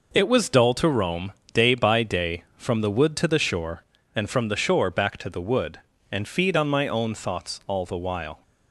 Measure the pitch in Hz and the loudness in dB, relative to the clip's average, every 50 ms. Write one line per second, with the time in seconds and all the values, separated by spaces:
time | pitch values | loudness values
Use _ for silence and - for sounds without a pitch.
0 | _ _ - 208 240 226 247 247 190 - - 127 117 120 123 - - 165 139 113 | _ _ 2 2 2 4 2 2 2 4 4 6 6 6 4 2 0 2 2 2
1 | 95 87 85 85 92 95 - _ _ - _ 117 117 120 127 123 - 107 110 117 | 0 0 -2 -4 -6 -8 -10 _ _ -2 _ 4 4 4 4 4 4 4 4 2
2 | 117 101 - 87 87 85 82 85 - _ _ _ - - 120 110 107 104 98 113 | 0 0 -2 -2 -2 -2 -4 -6 -10 _ _ _ -4 -2 0 0 0 0 2 2
3 | 147 160 151 - - 160 160 147 - - 104 87 82 80 85 - _ _ _ _ | 2 2 2 -2 -2 0 0 0 0 -2 -2 -4 -4 -6 -8 -10 _ _ _ _
4 | _ _ _ 113 104 - - 131 117 107 104 - - - 185 156 107 92 85 - | _ _ _ -4 -4 -2 -2 -2 0 0 -2 -2 0 0 2 2 2 0 0 0
5 | 101 104 - - - 98 - 92 90 101 127 120 87 76 - - _ _ _ _ | -2 -2 -2 -6 -12 -8 -8 -8 -4 -2 -2 -2 -2 -4 -10 -16 _ _ _ _
6 | _ _ 104 98 104 - - - 180 190 170 156 151 147 143 139 143 - - 113 | _ _ -6 -6 -6 -4 -2 0 0 2 2 2 0 2 0 0 0 0 -2 -2
7 | 117 113 107 - - 123 90 85 - - - - _ - 98 95 90 - 98 87 | -2 -2 -4 -6 -6 -6 -6 -6 -8 -10 -14 -12 _ -6 -4 -4 -4 -6 -6 -6
8 | 90 92 90 87 78 78 78 _ _ _ _ _ _ _ | -4 -4 -4 -4 -6 -8 -12 _ _ _ _ _ _ _